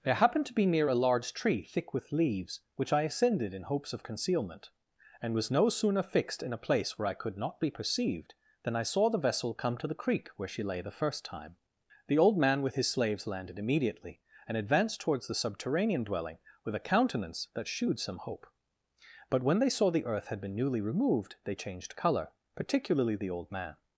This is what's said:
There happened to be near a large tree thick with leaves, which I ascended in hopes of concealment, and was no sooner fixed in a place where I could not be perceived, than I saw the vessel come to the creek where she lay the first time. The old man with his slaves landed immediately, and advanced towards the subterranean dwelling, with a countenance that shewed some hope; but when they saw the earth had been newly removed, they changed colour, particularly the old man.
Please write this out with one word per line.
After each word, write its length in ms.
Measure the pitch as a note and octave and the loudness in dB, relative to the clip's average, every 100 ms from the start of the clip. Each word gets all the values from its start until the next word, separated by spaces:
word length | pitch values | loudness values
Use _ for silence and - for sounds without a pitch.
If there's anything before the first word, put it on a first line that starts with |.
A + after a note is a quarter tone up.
There 120 | C3+ | 0
happened 320 | A#2+ A#3+ D#4 C#4+ | 4 4 4 0
to 60 | |
be 120 | - | 2
near 240 | F#3+ D#3+ D3+ | 4 4 4
a 80 | |
large 380 | B2 B2+ B2 - | 4 4 2 0
tree 300 | - A#3 A#2 | -2 0 0
thick 300 | D#2+ - - | -2 -6 -2
with 200 | C3 - | -6 -2
leaves, 480 | D3 D#3+ G2 F2+ - _ - | 0 2 0 -4 -12 _ -6
which 160 | C3 | 0
I 80 | D3 | 0
ascended 520 | D#3 - A#3+ G3 G#2 | 0 2 2 2 0
in 100 | F#2 | -4
hopes 280 | - C#3+ - | -4 -4 -4
of 120 | A#2 | -10
concealment, 680 | - G#2+ - F3 F#2+ E2+ - _ _ _ - - | -8 -6 0 0 -2 -8 -20 _ _ _ -20 -8
and 120 | A#2 | -2
was 180 | A2 A2 | 0 2
no 160 | C3+ G#3+ | 2 2
sooner 360 | - G#3+ G3 | 2 2 0
fixed 380 | - E3+ - - | 2 0 0 -6
in 120 | - | -6
a 120 | A#2 | -6
place 320 | - C3 - - | 0 0 0 -2
where 80 | |
I 80 | G#2 | -4
could 240 | F#2+ A#2 F#2+ | -2 -6 -4
not 220 | G#2+ - | -6 -2
be 100 | D3+ | -4
perceived, 640 | - - - A#3+ E2+ - - _ _ | -2 -4 -2 0 -2 -8 -20 _ _
than 140 | A#2+ A#2 | -4 -2
I 60 | |
saw 260 | A#2 G3 A3 | 0 2 2
the 80 | A3 | 4
vessel 360 | C3 - A#2+ | 2 2 -2
come 240 | A2+ A#2+ A#2+ | -2 -2 -2
to 100 | D3 | -4
the 80 | |
creek 340 | D3+ - A#3+ - - | -2 0 0 -2 -8
where 100 | F#2+ | -6
she 160 | - | -2
lay 180 | G#2 F2+ | -4 -4
the 100 | F#2+ | -6
first 340 | - D3+ - | -2 -2 -2
time. 320 | - D#2+ D#2 F2 _ _ _ - - | -10 -10 -12 -18 _ _ _ -20 0
The 100 | D3 | 6
old 200 | F#3+ G3 | 6 6
man 240 | C3+ C#3 | 2 2
with 140 | C3+ | 0
his 140 | C3+ A#2+ | 0 0
slaves 380 | - A2+ G#2 - | 2 0 0 -4
landed 320 | F#2+ F#2 F2+ | -6 -6 -4
immediately, 640 | G#2+ B2+ A#2+ - F2 - _ - - | 0 2 2 -2 -14 -16 _ -20 -6
and 80 | |
advanced 460 | A2+ G#2 D3 A3 - | -4 2 2 2 -2
towards 260 | - C3+ - | -2 -2 -2
the 80 | |
subterranean 720 | A2 A#2 G2 B2+ D#3 A3 D#3+ | -4 -4 -4 -2 0 0 0
dwelling, 320 | G#2 F2+ E2 - - _ | 0 -4 -4 -10 -20 _
with 120 | - | -6
a 100 | G2 | -6
countenance 640 | - G3+ B3+ B2 F2 D#2+ - | 2 2 2 0 -6 -8 -8
that 140 | - A2 | -8 -8
shewed 320 | - A#3+ B2+ | -4 -2 -2
some 200 | - F#2 | -4 -8
hope; 280 | - - - _ _ _ _ _ - - - | -10 -12 -14 _ _ _ _ _ -20 -20 0
but 140 | C3+ | 2
when 160 | B2+ G3 | 4 4
they 100 | C4+ | 2
saw 220 | - G3 | 4 2
the 140 | E3 | 2
earth 220 | A#2+ G#2 - | 0 -4 -4
had 120 | G#2+ | -6
been 160 | G2+ | -4
newly 240 | G2+ C3+ A#2+ | -2 0 0
removed, 560 | G#2 D#3 C#4 C3+ G2 - | 0 0 2 2 0 -10
they 120 | - | -8
changed 420 | G2+ - F2+ - - | -6 -8 -10 -12 -2
colour, 320 | F3 A#2 D#2+ _ _ | 0 0 -4 _ _
particularly 640 | - - C#4 - D#3 A#2+ G#2+ | -10 -2 -2 2 2 2 0
the 120 | G2 | -2
old 220 | F2 E2+ | -4 -6
man. 240 | F#2+ E2+ D2 _ | -8 -8 -10 _